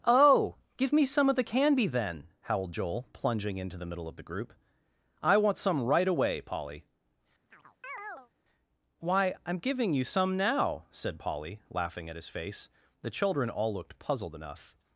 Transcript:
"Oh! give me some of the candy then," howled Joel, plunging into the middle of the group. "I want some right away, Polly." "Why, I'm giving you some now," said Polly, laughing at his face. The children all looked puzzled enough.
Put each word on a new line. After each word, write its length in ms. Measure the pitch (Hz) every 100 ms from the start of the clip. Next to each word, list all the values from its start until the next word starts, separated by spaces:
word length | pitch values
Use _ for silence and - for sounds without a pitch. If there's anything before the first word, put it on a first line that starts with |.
"Oh! 500 | - 247 294 247 101 - _ -
give 140 | 254
me 140 | 302
some 240 | 269 - 277
of 60 |
the 80 | 262
candy 440 | 240 247 294 269
then," 420 | 202 123 101 82 71 _
howled 280 | - 104 92
Joel, 360 | 85 92 101 -
plunging 460 | - 131 113 104 95
into 200 | 92 85
the 80 |
middle 220 | 87 85 82
of 80 |
the 80 | 76
group. 300 | 73 90 120 - _ _ _ _ _ _
"I 140 | 156
want 220 | 208 208 -
some 260 | 196 156
right 260 | 120 156 185
away, 360 | 165 113 80
Polly." 420 | - 90 73 76 _ _ _ _ _ _ _ 170 139 _ 523 508 415 320 247 _ _ _ _ _ _ _
"Why, 380 | 165 190 190 - -
I'm 120 | 180
giving 360 | 254 262 220
you 80 | 139
some 340 | 123 190 185 185
now," 500 | 202 269 110 78 -
said 300 | - 104 80
Polly, 420 | 90 76 78 107 _
laughing 380 | 90 82 - 80
at 80 | 82
his 120 | -
face. 400 | 87 85 - - _ _ _
The 80 | 117
children 380 | - 202 156 117
all 240 | - 110
looked 280 | 98 85 -
puzzled 340 | - 135 90
enough. 420 | 78 76 73 - _ _